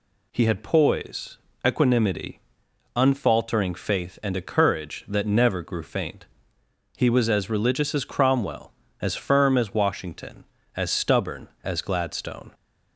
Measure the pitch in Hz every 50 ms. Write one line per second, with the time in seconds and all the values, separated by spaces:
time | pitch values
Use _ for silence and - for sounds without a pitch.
0 | _ _ _ _ _ _ _ - 117 110 107 101 - - - 160 151 135 98 78
1 | - - - - - - - _ _ _ _ _ - 127 127 - 147 127 123 117
2 | 110 98 87 80 80 85 - _ _ _ _ _ _ _ _ _ _ _ _ 120
3 | 131 139 135 - - 127 113 113 110 - - 110 98 92 87 - - - 104 92
4 | 90 87 - - - 101 92 95 - - - - 160 135 90 78 78 78 - -
5 | - - 101 104 101 107 104 113 123 117 95 90 82 - 90 85 78 - - 98
6 | 87 78 - 98 - _ _ _ _ _ _ _ _ _ _ _ _ _ _ -
7 | 127 123 117 127 113 113 107 104 95 98 110 104 107 123 127 151 147 - - 143
8 | - - - - 135 131 131 127 101 80 71 - - - _ _ _ _ _ _
9 | - 98 - - - - 139 143 139 135 135 127 117 98 98 107 101 98 95 -
10 | - 90 80 - - - - - - _ _ _ _ _ _ 95 92 - - -
11 | - - 135 120 98 85 71 67 - - _ _ - 95 90 85 - - 92 87
12 | 87 82 - - - 82 80 - - - - _ _ _ _ _ _ _ _